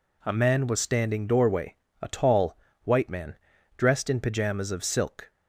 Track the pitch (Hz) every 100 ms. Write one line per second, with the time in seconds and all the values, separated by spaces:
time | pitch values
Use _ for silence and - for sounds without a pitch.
0 | _ _ - 107 123 131 131 113 - 120
1 | 113 107 107 120 120 92 76 _ _ _
2 | - - 135 107 87 - _ _ - 123
3 | - 90 76 - _ _ _ - 123 135
4 | - 127 117 110 104 101 98 90 - -
5 | 90 - - _